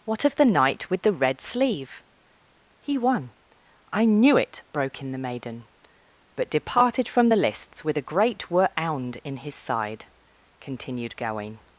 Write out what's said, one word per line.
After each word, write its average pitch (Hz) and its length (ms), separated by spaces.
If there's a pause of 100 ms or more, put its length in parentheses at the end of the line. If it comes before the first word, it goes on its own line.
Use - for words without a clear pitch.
What 220 220
of 285 100
the 294 100
knight 143 440
with 185 140
the 208 100
red 135 280
sleeve." 226 600 (760)
"He 285 180
won," 233 340 (640)
"I 214 120
knew 226 320
it!" - 340
broke 135 300
in 135 100
the 131 60
maiden.", 120 500 (680)
but - 140
departed 240 580
from 240 220
the 226 80
lists - 480
with 151 140
a 143 40
great 202 480
were 180 280
ound 135 460
in 139 140
his 139 180
side," 110 500 (540)
continued 123 580
Gawain. 110 420 (180)